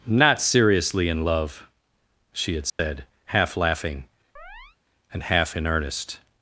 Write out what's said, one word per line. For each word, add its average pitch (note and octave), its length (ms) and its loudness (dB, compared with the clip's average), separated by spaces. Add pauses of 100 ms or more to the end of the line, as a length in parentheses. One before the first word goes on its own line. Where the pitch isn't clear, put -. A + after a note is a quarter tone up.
"Not C3 360 4
seriously G2 680 2
in D#2+ 140 0
love," D#2+ 440 -2 (680)
she - 220 -4
had D2+ 100 -6
said, D2+ 400 -6 (200)
half F#2+ 320 0
laughing, D#2+ 480 -2 (1080)
and E2 100 -8
half E2+ 340 0
in D#2+ 100 -2
earnest. D#2 520 -4 (220)